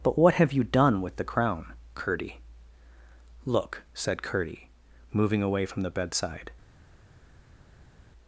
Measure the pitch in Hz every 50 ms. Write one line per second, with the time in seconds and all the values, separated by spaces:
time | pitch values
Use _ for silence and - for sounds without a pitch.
0 | - 131 - 151 160 180 - - 170 135 139 135 120 - - 127 139 143 110 95
1 | 92 87 - - 92 - - 117 117 113 92 82 - - - - - - - -
2 | - 101 90 80 - - - - - - - - - - - - - - - -
3 | - - - - - - - - - 135 120 104 - - - - - - - -
4 | - - 92 - - - - 98 87 78 - - - - - - - - - -
5 | - - - 104 107 101 107 104 101 98 98 98 95 - - 101 95 90 - 95
6 | 90 87 - - - 82 78 - - - - - - - - - - - - -
7 | - - - - - - - - - - - - - - - - - - - -
8 | - - - - -